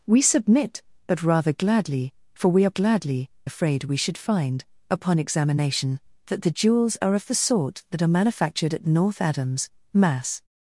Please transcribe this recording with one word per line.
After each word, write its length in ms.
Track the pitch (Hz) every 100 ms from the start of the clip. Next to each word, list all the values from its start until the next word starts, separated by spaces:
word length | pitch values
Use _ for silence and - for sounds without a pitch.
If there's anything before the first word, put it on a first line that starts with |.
| -
We 140 | 233
submit, 600 | - 294 214 254 262 - - - -
but 160 | 170
rather 280 | 165 165 156
gladly, 600 | 143 190 226 160 135 127 _ -
for 160 | - 185
we 160 | 180 196
are 40 |
gladly 600 | 190 208 220 147 131 135 -
afraid 400 | - - 160 135
we 140 | 139 139
should 200 | - 165
find, 460 | - 202 135 131 - - _
upon 300 | - 180 165
examination 800 | 151 160 147 147 143 - 135 135 - - -
that 140 | 247
the 100 | 170
jewels 460 | 151 220 233 233 -
are 140 | 190 202
of 120 | -
the 80 | 254
sort 480 | - 233 135 - _
that 100 | 160
are 60 | 165
manufactured 680 | 170 226 - 160 - 156
at 120 | - 160
North 360 | 160 196 208
Adams, 480 | 170 143 127 131 - - _
Mass. 480 | 202 185 127 - - _ _